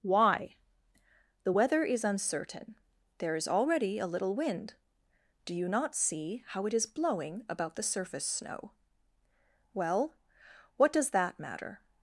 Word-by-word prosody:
"Why?" 205 +2 +4 0.9
"The 190 - +2
weather 250 +12 +5
is 245 -7 0
uncertain. 210 +3 -2 0.4
There 160 -2 -1
is 160 - -1
already 215 - +2
a 185 - -2
little 190 +2 -2
wind. 305 +1 -3 0.7
Do 175 - -7
you 175 +1 -2
not 245 +10 0
see 170 +10 0
how 195 +1 -4
it 225 - -2
is 225 0 +4
blowing 240 - -3
about 165 -2 -4
the - - -6
surface 190 -1 -1
snow." - - -4 1.0
"Well, 195 - 0 0.6
what 290 +3 +7
does 300 -3 +3
that 180 -2 +1
matter?" - - -10
205 Hz, 140 wpm, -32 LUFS, 185-255 Hz, 1.0 s, what